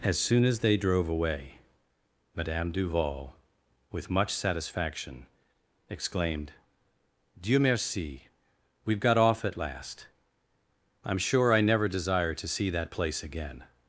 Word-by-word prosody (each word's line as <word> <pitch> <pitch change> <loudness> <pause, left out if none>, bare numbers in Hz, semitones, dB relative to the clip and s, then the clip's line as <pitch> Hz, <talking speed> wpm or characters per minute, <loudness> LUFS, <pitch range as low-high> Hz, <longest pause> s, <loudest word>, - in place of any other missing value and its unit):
As - - +1
soon 120 +1 +4
as 125 -3 +1
they 105 -2 +4
drove 90 -3 +1
away, 80 -4 -3 0.7
Madame 85 +1 -3
Duval, 80 -7 -3 0.6
with - - -8
much - - +1
satisfaction, 65 -2 -4 0.6
exclaimed, 75 -4 -4 0.9
"Dieu 120 +10 +3
merci, 115 - 0 0.6
we've 110 -1 -1
got 115 +2 +4
off 115 0 +4
at - - -3
last! - - -8 1.0
I'm 95 -1 -2
sure 125 +4 +4
I 110 - +6
never 105 0 +4
desire 90 -3 -1
to 80 - -8
see 100 -3 -1
that 85 -2 -4
place 80 -3 -3
again. 75 -5 -10
90 Hz, 125 wpm, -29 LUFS, 80-110 Hz, 1.0 s, I